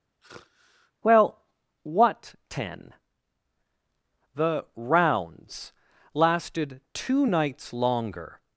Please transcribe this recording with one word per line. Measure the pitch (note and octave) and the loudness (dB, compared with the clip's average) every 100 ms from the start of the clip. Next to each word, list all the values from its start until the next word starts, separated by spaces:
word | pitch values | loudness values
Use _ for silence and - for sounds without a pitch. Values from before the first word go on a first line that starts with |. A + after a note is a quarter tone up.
| _ _ _ - _ _ _ _ _ _ | _ _ _ -20 _ _ _ _ _ _
Well, | A3 A3+ G#3+ - _ _ _ _ | 6 6 6 -2 _ _ _ _
what | D3+ E3+ A#3 - - - _ | -6 2 2 2 -18 -20 _
ten?'' | - G2 E2 G1+ - _ _ _ _ _ _ _ _ _ _ _ _ _ C3+ | -8 -8 -10 -18 -20 _ _ _ _ _ _ _ _ _ _ _ _ _ -4
The" | E3 D#3 - - | -2 -2 -8 -12
rounds" | A#2 E3 E3+ A2 E2 D#2 - - - _ _ _ _ | 0 2 4 0 -2 -16 -18 -18 -18 _ _ _ _
lasted | D3 E3 E3+ - E3 C#3+ C3 _ | 0 2 0 -6 -8 -8 -10 _
two | - - C4+ | -12 -2 0
nights | C4+ E3+ D3+ B2+ - | 2 0 -2 -6 -12
longer. | A#2+ B2 A#2+ A2+ F2 E2 - _ | -2 0 0 -4 -8 -14 -18 _